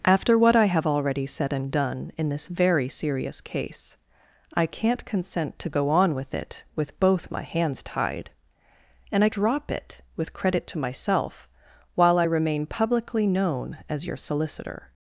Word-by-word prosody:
After 190 +5 +6
what 230 +1 +7
I 225 -2 +8
have 170 -5 +2
already 140 -2 0
said 140 0 -1
and 135 0 -3
done 140 -3 -2
in 160 -2 -1
this 145 +1 -4
very 175 -7 +2
serious 140 -2 -2
case, - - -6 0.6
I 170 - +4
can't 230 +8 -1
consent 180 - -3
to - - -4
go 145 -1 0
on 170 0 +4
with 135 0 -7
it - - -7
with 150 -2 -4
both 190 -2 +3
my - - -5
hands 165 -5 -2
tied, - - -4 0.8
and 200 - +4
I 210 - +6
drop 225 +8 0
it - - -8
with 160 - -5
credit 185 -2 0
to - - -3
myself 135 -2 -1 0.5
while 175 0 +6
I 170 - +4
remain 160 -2 +1
publicly 225 +2 0
known 185 -8 -1
as 155 +3 -4
your - - -5
solicitor. 150 0 -4
165 Hz, 165 wpm, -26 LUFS, 145-190 Hz, 0.8 s, I